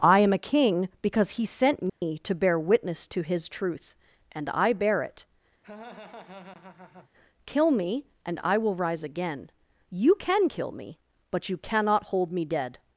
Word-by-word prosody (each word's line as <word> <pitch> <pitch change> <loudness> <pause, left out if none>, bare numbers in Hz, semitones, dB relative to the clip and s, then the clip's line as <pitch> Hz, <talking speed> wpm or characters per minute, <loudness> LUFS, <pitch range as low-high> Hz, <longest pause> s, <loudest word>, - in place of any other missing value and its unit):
I 180 +5 +9
am 200 -1 +6
a 190 - +1
king 210 -11 +2
because 205 -2 +2
he 230 - -3
sent 260 +6 +4
me 175 -4 -4
to 195 - -1
bear 180 -2 +2
witness 175 -1 +1
to 180 - -3
his 175 0 -2
truth, 185 -5 -6 0.4
and 150 -2 -7
I 205 +11 +2
bear 210 -2 +1
it. - - -12 2.2
Kill 310 +3 +3
me, 235 +5 -1 0.2
and 170 -1 -6
I 190 +5 +3
will 215 -3 0
rise 170 -3 -2
again. 150 -2 -7 0.4
You 230 - +5
can 375 0 +2
kill - - -6
me, - - -15 0.3
but 180 +1 -3
you 185 - -3
cannot 210 -1 +1
hold 180 -3 -2
me 175 -3 -3
dead. 130 -6 -4
185 Hz, 160 wpm, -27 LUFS, 170-220 Hz, 2.2 s, I